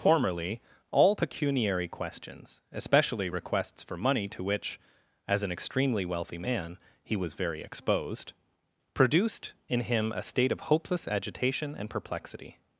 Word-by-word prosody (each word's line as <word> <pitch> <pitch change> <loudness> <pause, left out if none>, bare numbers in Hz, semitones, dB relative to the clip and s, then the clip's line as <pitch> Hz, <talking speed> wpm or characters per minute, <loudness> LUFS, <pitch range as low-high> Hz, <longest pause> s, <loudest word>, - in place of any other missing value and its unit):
Formerly 95 - +3 0.3
all 200 - +8
pecuniary 125 - 0
questions, - - -9
especially - - +3
requests - - -3
for - - -8
money 110 +1 +1
to 100 -3 -8
which, 100 +1 -1 0.5
as 100 0 +2
an 100 - -1
extremely 115 +4 +1
wealthy 85 -1 -4
man, 90 -4 -3 0.3
he 110 - -2
was 90 -5 -3
very 85 -2 -3
exposed, - - -2 0.6
produced 165 - +3 0.2
in 120 -1 +2
him 110 -2 +1
a 95 - -4
state 130 0 +2
of - - -2
hopeless 160 +3 +1
agitation 130 +8 -1
and 105 - -6
perplexity. - - -7
110 Hz, 135 wpm, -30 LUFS, 90-135 Hz, 0.6 s, all